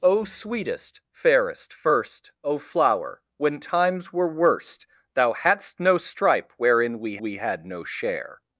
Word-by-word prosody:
O 195 Hz, +4 st, +5 dB
sweetest, 235 Hz, -, -3 dB
fairest, -, -, +2 dB
first, 415 Hz, -, 0 dB
O 145 Hz, +1 st, -1 dB
flower, 145 Hz, -, 0 dB, 0.2 s
when 145 Hz, 0 st, 0 dB
times 180 Hz, +1 st, 0 dB
were 175 Hz, -2 st, 0 dB
worst, 170 Hz, +2 st, +1 dB, 0.3 s
Thou -, -, +3 dB
hadst -, -, +1 dB
no 185 Hz, 0 st, +5 dB
stripe -, -, +1 dB
wherein 120 Hz, -1 st, +3 dB
we 110 Hz, -2 st, -6 dB
we 105 Hz, -2 st, -6 dB
had 100 Hz, -5 st, -4 dB
no 90 Hz, -3 st, -10 dB
share. -, -, -5 dB
175 Hz, 140 wpm, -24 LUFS, -, 0.3 s, O